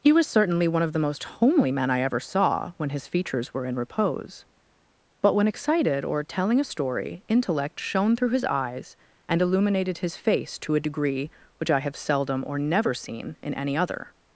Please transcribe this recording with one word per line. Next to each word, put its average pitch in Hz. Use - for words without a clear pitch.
He 294
was 311
certainly 175
one 165
of 160
the 156
most 147
homely 240
men 131
I 127
ever 127
saw 175
when 147
his 139
features 135
were 127
in 127
repose; -
but 208
when 208
excited 214
or 151
telling 208
a 294
story, 131
intellect 165
shone 208
through 233
his 247
eyes 131
and 170
illuminated 190
his 175
face 143
to -
a 151
degree 147
which 160
I 139
have 139
seldom 139
or 143
never 151
seen 117
in 147
any 143
other. -